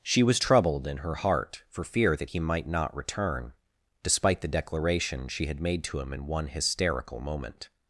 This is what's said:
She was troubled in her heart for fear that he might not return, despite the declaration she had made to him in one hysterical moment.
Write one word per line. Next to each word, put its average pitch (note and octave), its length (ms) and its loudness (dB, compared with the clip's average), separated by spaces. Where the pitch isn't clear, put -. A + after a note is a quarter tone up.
She - 200 4
was A#2+ 160 4
troubled D#2+ 480 4
in C#2+ 120 -4
her D#2 180 -4
heart E2 520 0
for - 160 -6
fear G2 320 4
that D#2+ 140 -6
he E2+ 120 -4
might D#2+ 280 0
not E2 260 -2
return, C#2 580 -4
despite - 380 2
the D#2+ 60 -4
declaration D#2+ 800 -2
she D2+ 200 -4
had C#2+ 140 -6
made E2+ 240 -2
to - 140 -6
him C2+ 160 -6
in C2+ 140 -8
one D#2 220 -4
hysterical C#2+ 720 -2
moment. C#2+ 500 -8